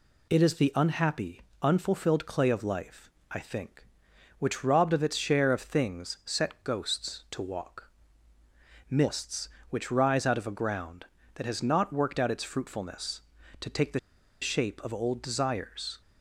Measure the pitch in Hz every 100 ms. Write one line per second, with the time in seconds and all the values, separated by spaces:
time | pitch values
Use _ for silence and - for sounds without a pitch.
0 | _ _ _ 160 165 160 139 135 165 156
1 | 160 - 90 - - _ 143 180 196 185
2 | 170 156 - - 127 113 104 92 - -
3 | - _ _ 92 - 113 87 - - _
4 | _ - - - 135 - 131 147 170 160
5 | 151 - - 143 135 127 - 156 117 87
6 | 90 - - - 160 - - 110 - -
7 | - - - - 95 92 - - - _
8 | _ _ - _ _ _ - - - 131
9 | 139 - - - - - - 120 - 127
10 | 135 135 131 120 107 101 113 101 85 87
11 | - _ - - 117 110 120 165 202 143
12 | 143 - 120 113 - 135 127 110 92 -
13 | - - _ _ - - - - 147 131
14 | _ _ _ _ - - 113 - 120 110
15 | 120 123 127 120 131 123 - - - -
16 | _ _